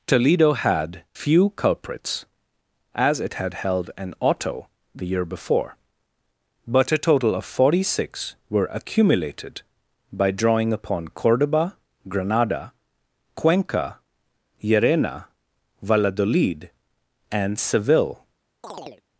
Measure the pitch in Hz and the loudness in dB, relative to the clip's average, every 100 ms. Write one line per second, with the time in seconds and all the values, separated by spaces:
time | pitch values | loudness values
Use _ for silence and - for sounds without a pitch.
0 | - 127 127 170 156 127 110 82 78 85 | 2 4 4 4 4 2 0 0 -2 -10
1 | _ - 143 165 202 - 110 85 - 62 | _ -8 2 4 4 2 0 0 -6 -10
2 | - - - _ _ _ _ _ _ - | -8 -10 -12 _ _ _ _ _ _ -2
3 | 131 143 87 - 92 - 98 92 87 - | 0 0 -4 -4 -6 -4 -2 -2 -4 -10
4 | 95 - 131 170 87 64 - _ _ - | -10 -2 0 0 -4 -8 -12 _ _ -10
5 | 90 92 87 90 - 123 62 - _ _ | -4 -2 -4 -8 0 0 0 -14 _ _
6 | _ _ _ _ _ _ - 127 127 156 | _ _ _ _ _ _ 0 0 2 0
7 | - 143 120 95 - - 131 180 190 - | 2 2 2 -2 -6 2 2 2 -2 -4
8 | 80 - - - _ 104 - - - - | -6 -8 -14 -16 _ -2 0 -4 -2 2
9 | 208 104 76 - 69 - _ _ _ _ | 4 4 0 -8 -16 -16 _ _ _ _
10 | _ 98 98 98 113 113 113 107 - 92 | _ 0 0 2 2 2 0 -2 -2 -6
11 | 82 - 120 120 143 151 175 - _ _ | -6 -2 2 2 2 0 -2 -6 _ _
12 | 95 95 95 113 113 73 98 _ _ _ | -6 -4 0 0 0 -2 -8 _ _ _
13 | _ _ _ - 160 185 190 90 69 - | _ _ _ -2 2 2 0 -4 -4 -10
14 | _ _ _ _ _ _ 107 107 120 165 | _ _ _ _ _ _ 2 4 4 2
15 | 98 71 - _ _ _ _ _ 98 107 | 0 -4 -16 _ _ _ _ _ 0 2
16 | 101 95 101 160 117 78 - _ _ _ | 2 0 0 2 0 -2 -12 _ _ _
17 | _ _ _ 107 98 104 - 113 107 151 | _ _ _ -2 -2 -4 -2 -2 2 2
18 | 80 - _ _ _ _ - - - 107 | 2 -6 _ _ _ _ -18 -16 -16 -20
19 | _ | _